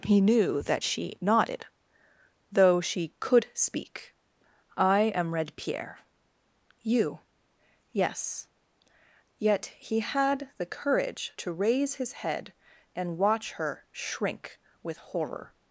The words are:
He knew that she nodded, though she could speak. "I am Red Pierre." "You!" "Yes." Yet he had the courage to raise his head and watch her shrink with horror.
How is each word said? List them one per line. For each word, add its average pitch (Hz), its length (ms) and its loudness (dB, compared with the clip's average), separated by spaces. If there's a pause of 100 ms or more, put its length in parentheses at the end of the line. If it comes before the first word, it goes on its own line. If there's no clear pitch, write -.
He 202 180 6
knew 190 420 4
that - 200 0
she - 380 -6
nodded, 214 460 2 (840)
though 185 300 6
she 170 380 -4
could 240 340 4
speak. - 640 -4 (640)
"I 202 380 4
am 170 180 -2
Red 160 220 -4
Pierre." - 440 -8 (800)
"You!" 208 400 0 (720)
"Yes." - 560 -4 (920)
Yet 214 300 0 (100)
he 220 220 -2
had 277 580 -2
the 262 80 -4
courage - 720 -2
to - 140 -6
raise 233 440 0
his 254 180 -6
head - 400 -6 (420)
and 175 220 -4
watch 214 360 0
her 147 380 -6
shrink - 680 -8 (220)
with 165 160 -6
horror. - 560 -6 (180)